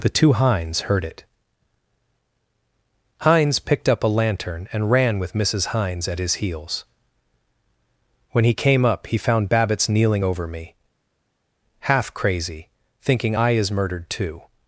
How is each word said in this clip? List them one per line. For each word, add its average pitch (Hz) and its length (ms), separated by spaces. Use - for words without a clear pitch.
The - 80
two 156 240
Hines 101 480
heard 95 240
it. - 200
Hines 156 400
picked - 280
up 120 160
a 117 40
lantern 104 680
and 107 160
ran 120 300
with 92 160
Missus 104 300
Hines 92 420
at 90 100
his 90 180
heels. 82 500
When 117 120
he 117 120
came 135 280
up 113 240
he 110 120
found 113 280
Babbitts 110 400
kneeling 107 380
over 90 240
me, 82 280
half 135 320
crazy, 87 560
thinking 117 320
I 117 200
is 104 180
murdered, 92 400
too. 82 320